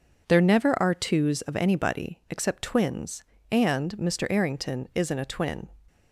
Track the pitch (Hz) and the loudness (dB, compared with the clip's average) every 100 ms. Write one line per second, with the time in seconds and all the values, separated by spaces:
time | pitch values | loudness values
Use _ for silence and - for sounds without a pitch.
0 | _ _ - 175 180 220 285 - 185 175 | _ _ 2 4 6 4 4 2 0 0
1 | - 160 147 147 - 147 190 185 76 - | 0 2 2 0 -4 -2 0 2 0 -2
2 | - 170 _ - - - - 240 175 - | -8 -12 _ -4 -4 -4 -2 0 0 -4
3 | - - _ _ _ 226 208 135 151 208 | -10 -14 _ _ _ 2 2 0 -2 -2
4 | 175 - - 202 170 135 - 127 127 175 | -4 -2 -2 0 0 -4 -6 -6 -4 -4
5 | 170 139 135 - 165 71 - - - _ | -2 -2 -6 -4 -4 -4 -12 -18 -20 _
6 | _ | _